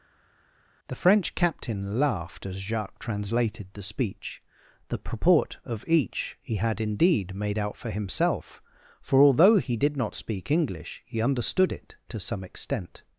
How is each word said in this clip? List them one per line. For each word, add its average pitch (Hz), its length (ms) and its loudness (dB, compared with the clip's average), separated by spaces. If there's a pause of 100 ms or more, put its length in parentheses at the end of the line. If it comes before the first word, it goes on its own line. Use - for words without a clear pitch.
(880)
The 127 80 -4
French 196 400 2
captain 104 640 -2
laughed 98 460 -2
as 95 140 -6
Jacques 104 380 -6
translated 107 760 -2
the 101 100 -10
speech, - 600 -6 (460)
the 120 100 -4
purport - 680 2
of 113 240 -6
each - 540 0
he 113 140 -4
had, 110 240 0
indeed, 107 560 0
made 104 220 -2
out 104 180 -2
for 110 160 -8
himself, 107 680 -2 (400)
for 135 200 4
although 151 360 8
he 123 180 0
did 147 200 0
not 113 200 -2
speak 101 340 -4
English 110 560 -2
he 113 160 -4
understood 131 500 2
it - 240 -10 (120)
to 104 120 -8
some 95 240 -2
extent. - 600 -8 (140)